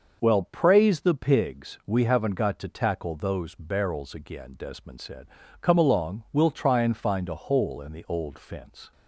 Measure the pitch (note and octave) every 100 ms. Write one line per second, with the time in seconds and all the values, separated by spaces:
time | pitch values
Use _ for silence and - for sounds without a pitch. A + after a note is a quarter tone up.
0 | _ _ A2+ G#2 F2+ - E3+ G3+ G#3+ F3
1 | F#3 D3+ - C3 D#2+ C#2 - - - A#2
2 | A#2 B2+ G#2+ F#2+ G#2 G2 F#2+ - A2+ F#2+
3 | F2 D#2 G2 F#2+ E2 - D#2+ G2 G2 D#2
4 | C#2 D#2+ D2 D2 C2 C2 D2 - - C2
5 | - C2 - - - - - F3 D3+ G2+
6 | D#2+ G#2 - C#3+ D#3+ - C#3+ B2 A#2 A2
7 | A2 F#2+ F2 D#2+ - C#3 F2+ C#2 D2 D#2+
8 | - E2+ D#2 C#2+ - D#2 C2+ - - _